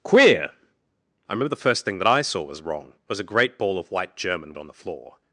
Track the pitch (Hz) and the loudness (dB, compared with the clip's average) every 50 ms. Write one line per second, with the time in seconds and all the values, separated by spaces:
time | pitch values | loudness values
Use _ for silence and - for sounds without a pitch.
0 | _ - 196 254 277 208 120 80 73 - _ _ _ _ _ _ _ _ _ _ | _ 4 6 8 8 8 6 4 -2 -10 _ _ _ _ _ _ _ _ _ _
1 | _ _ _ _ _ - 101 110 131 151 - - - 131 117 - - 110 98 92 | _ _ _ _ _ -8 -6 -4 -4 -4 -4 0 0 0 0 2 -2 -6 -4 0
2 | 95 110 123 139 143 - - 92 76 71 73 76 80 82 76 76 69 65 _ _ | 2 2 2 2 0 -4 -6 -6 -8 -8 -12 -12 -8 -8 -8 -8 -8 -16 _ _
3 | _ _ 107 98 98 82 104 113 123 127 - - 107 98 95 90 82 _ 101 92 | _ _ -8 -8 -8 -2 0 0 0 0 -2 -4 -4 -4 -4 -4 -8 _ -6 -6
4 | 92 87 _ - - 92 90 85 78 76 73 73 76 73 - _ - 101 80 65 | -6 -6 _ -8 -6 -4 -4 -6 -8 -14 -16 -16 -18 -18 -20 _ -12 -12 -12 -12
5 | 60 - - _ _ _ | -14 -20 -20 _ _ _